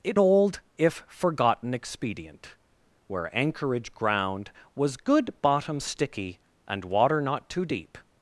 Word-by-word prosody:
It 215 - +1
old 195 0 +6 0.2
if 165 +1 +2
forgotten 125 -8 +1
expedient, 100 - -8 0.5
where - - -6
anchorage 130 -3 -1
ground 100 -2 -1 0.2
was 140 -2 0
good 275 - +2
bottom 145 +1 +2
sticky 105 - -4 0.3
and 100 -1 -5
water 105 +11 +4
not 140 +1 -3
too 180 0 -2
deep. 95 - -6
135 Hz, 125 wpm, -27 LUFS, 105-155 Hz, 0.5 s, old